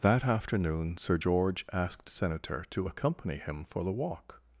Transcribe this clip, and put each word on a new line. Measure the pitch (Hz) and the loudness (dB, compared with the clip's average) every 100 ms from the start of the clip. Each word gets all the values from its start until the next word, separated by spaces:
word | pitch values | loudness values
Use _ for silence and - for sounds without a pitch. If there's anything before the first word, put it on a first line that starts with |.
That | 101 123 | 6 4
afternoon | 131 110 - 104 85 80 82 87 | 4 0 2 0 2 0 -2 -4
Sir | - 87 | 2 2
George | 90 90 92 92 - | 4 4 4 0 -4
asked | 95 90 - - | -2 -2 -4 -4
Senator | - 90 80 - 71 - | -2 0 -2 -4 -6 -4
to | - 92 | -4 -4
accompany | - 143 165 90 71 | 0 -2 0 -4 -6
him | - 73 | -6 -8
for | - 90 | -6 -4
the | 90 | -4
walk. | 101 170 - - - _ _ | -2 -4 -8 -14 -20 _ _